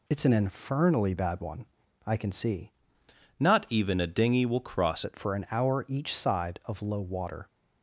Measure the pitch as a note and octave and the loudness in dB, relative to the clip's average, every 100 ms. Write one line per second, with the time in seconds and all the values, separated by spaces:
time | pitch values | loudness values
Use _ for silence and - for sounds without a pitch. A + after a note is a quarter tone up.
0 | _ C#3+ C#3 A2+ G2+ - - C3+ F3+ C#3+ | _ 2 4 4 2 -4 -6 2 4 4
1 | G2 F2+ F2+ F2 E2+ E2 - _ _ _ | 2 0 -2 -2 -6 -10 -14 _ _ _
2 | - A2 G#2 - A#2+ F#2+ - _ _ _ | -4 -2 -2 -2 -2 -4 -8 _ _ _
3 | _ _ _ _ D3+ G#3+ - A2+ G2 F#2 | _ _ _ _ 4 4 2 0 2 2
4 | F2 F2+ A#2 B2 B2 A#2+ - - E2+ D#2+ | 2 2 4 4 2 -2 -2 0 0 0
5 | - - G#2 G2 F#2+ A2+ C3 C3+ - C3+ | -8 -6 -4 -4 -2 -2 0 -2 -4 -6
6 | - - C3 F#2+ F2 F2 - G2+ G#2 G#2 | -4 -2 0 0 -2 -6 -10 -6 -4 -4
7 | F2+ F#2 F2 D2+ - _ _ _ | -4 -6 -6 -8 -14 _ _ _